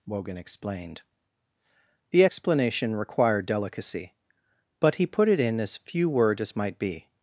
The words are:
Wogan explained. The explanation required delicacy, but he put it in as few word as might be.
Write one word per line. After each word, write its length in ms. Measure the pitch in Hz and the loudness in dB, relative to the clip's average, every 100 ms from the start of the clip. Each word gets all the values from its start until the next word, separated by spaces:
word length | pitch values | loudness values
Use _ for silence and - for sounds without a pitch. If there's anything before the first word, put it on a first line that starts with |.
Wogan 320 | - 104 95 90 | -8 -8 -8 -10
explained. 640 | 85 - 104 95 85 80 _ _ _ _ _ _ _ _ _ _ _ | -10 -10 -8 -8 -10 -16 _ _ _ _ _ _ _ _ _ _ _
The 160 | 175 | 6
explanation 720 | 185 - - 151 120 - 117 | 6 4 0 2 2 0 -2
required 500 | 107 104 - 117 104 | -4 -4 2 2 2
delicacy, 720 | 98 107 101 - - 90 90 _ _ _ _ _ _ _ | -2 -4 -4 -4 -4 -4 -10 _ _ _ _ _ _ _
but 140 | 156 | 0
he 120 | - 175 | 2 -2
put 220 | - 214 | 2 2
it 120 | 185 | 4
in 200 | 117 113 | 2 0
as 160 | 104 - | -4 -6
few 320 | - 170 170 | -6 -2 0
word 320 | 135 110 104 | 4 2 2
as 160 | 110 113 | -4 -4
might 220 | 104 87 | -6 -4
be. 300 | 101 80 _ _ | -6 -6 _ _